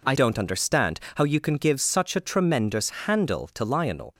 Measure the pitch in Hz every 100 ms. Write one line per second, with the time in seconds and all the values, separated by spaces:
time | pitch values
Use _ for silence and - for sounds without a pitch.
0 | 139 135 120 113 92 92 - 151 85 82
1 | - - 147 151 156 147 156 135 - 190
2 | 180 190 - 196 175 139 107 107 - -
3 | - 214 160 80 62 - 110 147 156 76
4 | -